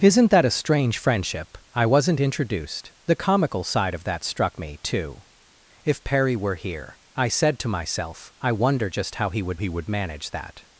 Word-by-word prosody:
Isn't 215 +3 +8
that 185 -4 +8
a - - +3
strange 140 -8 +2
friendship? 110 - -1 0.2
I 120 -1 +4
wasn't 145 +6 +4
introduced. 130 - -2
The 170 - +4
comical 170 - +1
side - - 0
of - - -8
that - - -4
struck - - -1
me, 75 -1 -10
too." - - -4 0.6
If 150 -3 0
Perry 135 -2 +2
were 100 -3 -2
here," 80 - -9 0.2
I 130 -1 +2
said 150 +2 +2
to 120 - -3
myself," 85 -7 -4
I 125 - +1
wonder 120 -1 +1
just 90 - -4
how - - -1
he 110 -2 -3
would 90 +1 -6
he 100 +1 -4
would 85 +1 -6
manage 95 -8 -4
that - - -10
120 Hz, 190 wpm, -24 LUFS, 95-145 Hz, 0.6 s, Isn't